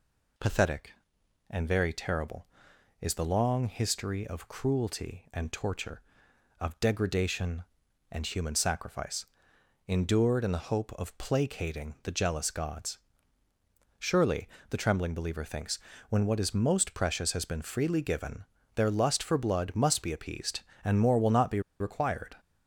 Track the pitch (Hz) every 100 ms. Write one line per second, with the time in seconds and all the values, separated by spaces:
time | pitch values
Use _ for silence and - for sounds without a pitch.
0 | _ _ _ _ - - 90 71 - -
1 | _ _ _ _ _ 92 82 92 87 -
2 | - 82 76 82 - - - - _ _
3 | 85 - 82 98 120 123 123 - 113 -
4 | 98 98 104 87 - - 135 135 113 -
5 | - 90 - 85 80 - 104 92 - 76
6 | _ _ _ _ _ _ 82 - 113 107
7 | 104 92 92 - 90 85 - _ _ _
8 | _ 82 80 95 80 78 92 80 - -
9 | - - - _ _ _ _ _ - 92
10 | 90 107 117 123 110 85 - 110 110 -
11 | 92 - - 135 143 - 82 76 76 -
12 | - 85 90 78 - - 78 78 - -
13 | _ _ _ _ _ _ _ _ _ _
14 | - 180 143 73 - - - - 113 95
15 | 87 82 85 78 76 76 - - - -
16 | - 107 101 110 92 101 123 185 - -
17 | 87 - 87 90 - 82 - - 151 165
18 | 147 78 95 95 - _ _ - 107 104
19 | 127 - - 156 120 90 90 101 147 -
20 | 85 78 - 80 - - - - 101 101
21 | 117 120 110 113 123 101 - _ 101 -
22 | 143 92 - - _ _